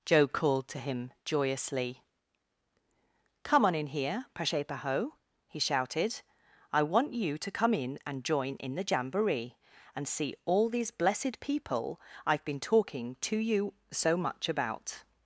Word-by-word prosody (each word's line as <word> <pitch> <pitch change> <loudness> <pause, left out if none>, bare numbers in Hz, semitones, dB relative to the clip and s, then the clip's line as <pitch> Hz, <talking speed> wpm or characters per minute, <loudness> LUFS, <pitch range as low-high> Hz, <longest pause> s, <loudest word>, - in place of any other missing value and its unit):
Joe 150 -3 +8
called 135 -2 +1
to - - -7
him 125 -3 -5
joyously. 135 -3 -1 1.4
"Come 290 -8 +6
on 185 -4 +4
in 150 -1 -1
here, 150 - -2
Pashepaho," 145 - -1 0.4
he 155 - -10
shouted, 155 - +1 0.5
"I 150 - +6
want 215 - +3
you 180 -12 -1
to 200 +6 -5
come 230 +3 +3
in 130 0 -4
and 135 -3 -7
join 135 -3 +1
in 130 -1 -7
the 190 +6 -4
jamboree, 130 - 0 0.4
and 140 +1 -5
see 150 -1 -2
all 200 +6 +4
these 235 -1 -1
blessed 220 +4 +1
people 290 0 -3 0.2
I've 155 -1 +3
been 145 -2 -4
talking 140 - +2
to 215 - 0
you 210 -3 +1 0.2
so 165 +1 +3
much 180 - -2
about." - - -3
155 Hz, 145 wpm, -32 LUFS, 135-210 Hz, 1.4 s, Joe